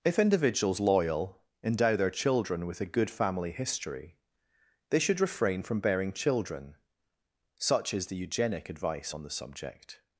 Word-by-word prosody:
If 170 +1 +2
individuals 135 - +4
loyal 95 -1 +2 0.2
endow 110 -1 +3
their 95 -1 +2
children 95 -7 0
with 85 0 -8
a 100 - -2
good 110 +4 0
family 90 -3 -1
history, 130 +9 -4 0.7
they 155 - +4
should 190 +4 +2
refrain 95 - +1
from 115 -3 -2
bearing 95 -1 +1
children 95 - -2 0.8
such - - +3
is 95 -3 -2
the 95 - -8
Eugenic 100 +4 -2
advice 75 - -5
on 75 0 -10
the 75 - -13
subject. 70 -2 -9
95 Hz, 145 wpm, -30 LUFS, 90-120 Hz, 0.8 s, individuals